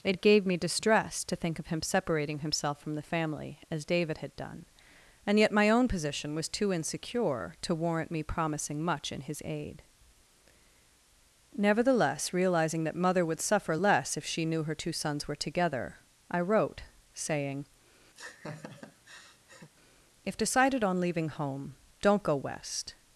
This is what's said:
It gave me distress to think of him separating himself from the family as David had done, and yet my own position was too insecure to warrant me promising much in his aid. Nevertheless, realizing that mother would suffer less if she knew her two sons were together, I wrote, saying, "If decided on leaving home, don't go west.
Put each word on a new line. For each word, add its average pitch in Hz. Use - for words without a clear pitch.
It 196
gave 208
me 185
distress -
to -
think 170
of 165
him 160
separating 151
himself 147
from 151
the 151
family 147
as 156
David 170
had 143
done, -
and 202
yet 214
my 208
own 240
position 151
was 160
too 202
insecure 160
to 180
warrant 165
me 156
promising 151
much 160
in 135
his 147
aid. 147
Nevertheless, 208
realizing 165
that 156
mother 180
would 160
suffer 196
less 160
if 151
she -
knew 160
her 156
two 165
sons 147
were 151
together, 147
I 175
wrote, 180
saying, 143
"If -
decided 262
on 185
leaving 170
home, 139
don't 202
go 151
west. -